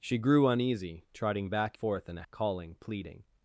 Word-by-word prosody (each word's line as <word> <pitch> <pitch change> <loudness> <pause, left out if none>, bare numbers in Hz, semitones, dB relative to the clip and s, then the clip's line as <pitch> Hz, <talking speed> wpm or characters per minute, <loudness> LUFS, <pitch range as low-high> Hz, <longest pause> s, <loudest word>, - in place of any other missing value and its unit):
She 125 - 0
grew 140 +4 +7
uneasy, 115 -9 0
trotting 105 -3 -2
back 105 +2 -1
forth 100 -5 -3
in 85 - -10
a 85 - -11
calling, 90 -6 -4
pleading. 105 -3 -9
105 Hz, 175 wpm, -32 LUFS, 95-120 Hz, -, grew